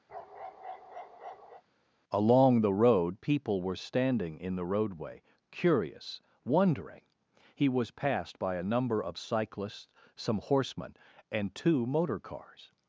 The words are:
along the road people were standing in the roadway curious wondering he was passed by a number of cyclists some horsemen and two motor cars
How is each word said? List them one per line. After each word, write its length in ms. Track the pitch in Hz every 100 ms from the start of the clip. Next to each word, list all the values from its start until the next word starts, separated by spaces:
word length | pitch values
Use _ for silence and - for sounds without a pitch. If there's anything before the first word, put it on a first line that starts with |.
| _ 740 - - 762 - - - - - - - - - - - _ _ _ _ _
along 480 | 101 107 127 135 120
the 120 | 107
road 480 | 98 120 104 85 95
people 400 | - 147 - 98
were 140 | 92
standing 640 | 90 - 127 131 120 85 76
in 160 | 90
the 100 | 92
roadway 580 | 87 101 110 82 71 62 _ _ _
curious 680 | - 175 135 78 - - - _ _
wondering 580 | 110 156 196 123 76 - _ _ _ _ - _
he 120 | 139
was 220 | 127 113
passed 500 | - 143 110 85 -
by 180 | 95 90
a 60 |
number 400 | 92 120 127 107
of 140 | 87 87
cyclists 760 | - 110 107 - 101 - - _ -
some 240 | - - 107
horsemen 560 | - 135 127 - - - - - _
and 240 | 107 101
two 320 | - 170 147 117
motor 320 | 151 170 95
cars 540 | - 80 - - - _